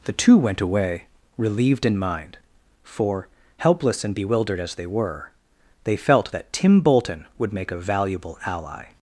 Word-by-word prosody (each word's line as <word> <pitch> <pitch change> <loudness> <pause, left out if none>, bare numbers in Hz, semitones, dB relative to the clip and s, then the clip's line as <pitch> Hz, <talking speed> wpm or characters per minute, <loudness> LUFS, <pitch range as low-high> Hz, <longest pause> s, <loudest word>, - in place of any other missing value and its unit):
The - - -4
two 245 0 +8
went 105 - 0
away 95 -2 -2 0.3
relieved 120 +4 +1
in 110 -4 +2
mind, 85 -5 -5 0.5
for, 100 -4 -4 0.3
helpless 165 -8 +2
and 105 -1 -4
bewildered 105 -1 -2
as 85 -1 -7
they 85 - -9
were, 105 +2 -5 0.5
they - - 0
felt - - +3
that - - -9
Tim 195 +1 +6
Bolton 130 -7 +2
would 110 -3 -3
make 95 -2 -6
a 85 - -7
valuable 95 0 -4
ally. - - -9
105 Hz, 160 wpm, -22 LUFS, 95-120 Hz, 0.5 s, two